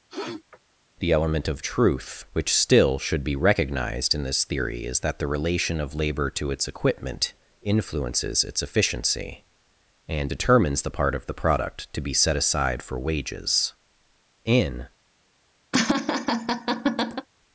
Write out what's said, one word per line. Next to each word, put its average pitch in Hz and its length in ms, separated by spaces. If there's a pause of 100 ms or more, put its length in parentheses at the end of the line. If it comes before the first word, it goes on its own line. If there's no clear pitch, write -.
(1000)
The 82 120
element 78 340
of 71 160
truth - 680
which - 220
still 76 440
should 73 260
be 71 120
recognized 67 800
in 73 100
this 67 200
theory 58 420
is 64 140
that 76 200
the 73 80
relation 80 520
of 71 140
labor 76 380
to 71 180
its - 180
equipment - 680 (280)
influences 71 840
its - 180
efficiency, - 840 (640)
and 73 220
determines 76 540
the 78 80
part 71 240
of 67 120
the 76 80
product - 600
to - 60
be 69 140
set 76 220
aside 67 460
for 64 180
wages. 67 760 (680)
In 78 420 (2750)